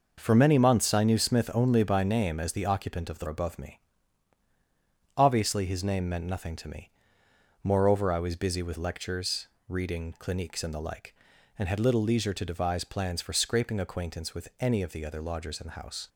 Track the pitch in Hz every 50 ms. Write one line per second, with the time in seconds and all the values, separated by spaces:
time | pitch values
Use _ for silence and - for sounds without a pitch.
0 | _ _ _ - - - 110 113 135 151 156 131 123 127 127 104 - - - 104
1 | 107 110 113 107 - - 127 120 113 - - 113 123 127 120 113 104 95 98 95
2 | 95 95 110 117 107 85 78 80 80 85 - 101 92 101 98 95 - 98 - 90
3 | 82 - 80 - - 78 78 80 87 82 - - 69 69 - _ _ _ _ _
4 | _ _ _ _ _ _ _ _ _ _ _ _ _ _ _ _ _ _ _ _
5 | _ _ _ - 139 143 127 113 104 - - 104 95 90 95 90 95 101 98 95
6 | 90 90 87 87 85 90 92 - - 85 82 - - 78 - - - _ _ _
7 | _ _ _ _ _ _ _ _ _ _ _ _ - 98 98 98 98 101 101 98
8 | 101 92 85 85 85 87 85 - 98 92 87 92 87 87 82 82 82 90 87 -
9 | - - 92 90 90 - - - - _ _ _ _ - 90 92 92 90 87 85
10 | 82 82 82 _ - - 90 92 87 80 - - - 82 78 76 78 82 82 -
11 | - - _ _ _ _ _ _ _ _ _ - 104 85 101 98 110 127 120 113
12 | 107 110 117 117 101 107 92 - 98 85 85 - 90 87 87 90 - _ - 101
13 | 95 90 87 87 - - 92 - - - - 117 120 - 113 101 90 - - 90
14 | 87 82 - 82 82 - - - - - _ _ 127 123 120 104 92 78 - 80
15 | 76 76 78 78 78 82 85 80 78 78 76 - - 82 - - - - - -
16 | - - _